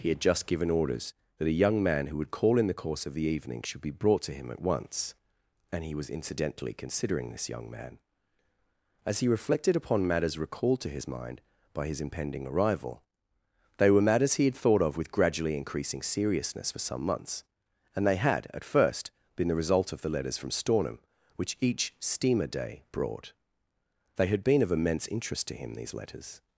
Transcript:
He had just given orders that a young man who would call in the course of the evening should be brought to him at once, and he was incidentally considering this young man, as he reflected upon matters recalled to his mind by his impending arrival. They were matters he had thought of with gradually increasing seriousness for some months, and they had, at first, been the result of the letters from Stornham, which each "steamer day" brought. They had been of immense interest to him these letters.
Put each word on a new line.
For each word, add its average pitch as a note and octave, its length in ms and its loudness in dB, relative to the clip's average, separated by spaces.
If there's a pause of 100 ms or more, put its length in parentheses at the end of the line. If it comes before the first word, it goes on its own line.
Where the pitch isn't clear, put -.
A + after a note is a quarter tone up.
He E2 80 -2
had D#2 100 0
just - 280 2
given E2+ 240 0
orders C#2+ 420 0 (240)
that D#2+ 100 0
a D#2+ 160 4
young G#2 200 4
man D2 240 2
who D2 100 -6
would D2+ 140 -4
call A2+ 260 4
in A#2 80 4
the F#2 80 0
course - 320 -6
of C#2 80 -8
the D#2 120 -2
evening C#2+ 380 -2
should - 180 -10
be D2+ 100 -6
brought G#2 320 2
to D2+ 100 -8
him C2+ 160 -10
at A#1 100 -10
once, - 540 -2 (580)
and E2 120 -4
he D#2+ 100 -6
was D2 160 -6
incidentally D2 640 -6
considering C2+ 580 -4
this - 180 -6
young A1+ 200 -10
man, A#1 300 -14 (1040)
as G#2 140 0
he B2+ 80 2
reflected C#3+ 480 2
upon G#2+ 320 2
matters E2 320 2
recalled A#2+ 420 0
to - 80 -6
his C#2+ 180 -6
mind B1 320 -8 (320)
by D2 140 -4
his D2+ 160 -4
impending C#2+ 460 -4
arrival. D2+ 560 0 (760)
They G2+ 140 8
were G2+ 100 10
matters A2+ 340 4
he C#3+ 100 4
had C3 100 4
thought G#2+ 260 6
of D#2 160 2
with D#2+ 140 -4
gradually D#2+ 440 2
increasing C#2+ 460 -4
seriousness - 680 -2
for - 100 -8
some - 220 -4
months, - 420 -4 (500)
and G2+ 140 2
they G2 80 6
had, G2+ 380 0
at - 100 -10
first, - 480 2 (240)
been F2 140 0
the E2 120 0
result F#2 300 2
of D2+ 100 -8
the - 80 -4
letters C2+ 280 -4
from C2 140 -8
Stornham, E2 480 0 (360)
which - 240 -6
each - 400 -2
"steamer A2+ 480 0
day" B1 460 -8
brought. A1 400 -6 (800)
They F#2 120 2
had G2+ 180 0
been C3+ 180 6
of F2 80 0
immense D#2+ 380 0
interest - 400 -6
to B1 60 -10
him A#1+ 200 -10
these A1+ 180 -10
letters. - 480 -12 (180)